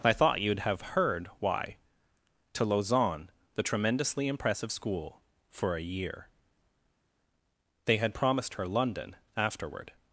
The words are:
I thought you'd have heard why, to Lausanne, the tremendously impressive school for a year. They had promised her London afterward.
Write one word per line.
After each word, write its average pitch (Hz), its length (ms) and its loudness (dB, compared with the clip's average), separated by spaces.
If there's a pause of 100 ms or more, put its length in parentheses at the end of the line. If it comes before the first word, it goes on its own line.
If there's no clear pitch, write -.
I 117 100 6
thought - 280 4
you'd 104 180 2
have 101 220 0
heard 95 480 0 (100)
why, 98 380 -2 (760)
to 117 120 0
Lausanne, 104 640 2 (260)
the 113 80 -2
tremendously 127 640 0
impressive 120 460 -2
school 87 520 -4 (280)
for 92 240 -2
a 82 80 -4
year. 90 460 -6 (1600)
They 113 100 6
had 110 160 0
promised 131 420 0
her 95 120 -6
London 101 500 -2 (180)
afterward. 104 580 -4 (200)